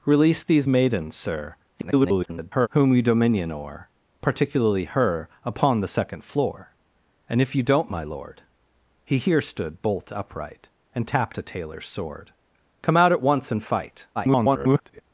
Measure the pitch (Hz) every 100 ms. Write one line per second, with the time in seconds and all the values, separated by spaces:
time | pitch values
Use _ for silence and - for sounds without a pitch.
0 | 143 147 156 160 - 156 135 127 131 107
1 | 80 - - 78 76 - _ _ - 139
2 | 135 98 87 82 85 131 117 156 139 127
3 | 120 117 117 107 82 76 73 71 - _
4 | _ _ - 127 143 139 113 98 85 139
5 | 113 82 78 _ 123 - 143 117 95 -
6 | 98 87 - 143 120 92 90 _ _ _
7 | _ _ _ 120 131 139 123 135 - 90
8 | 76 71 71 - _ _ _ _ _ _
9 | _ 135 185 156 - - 82 85 110 92
10 | - 104 - 80 76 - - _ _ 120
11 | 117 139 113 - - 92 80 80 - -
12 | 80 71 - _ _ _ _ _ - 165
13 | 180 170 127 143 - 110 - 104 80 -
14 | - - 127 131 127 135 135 139 - -
15 | _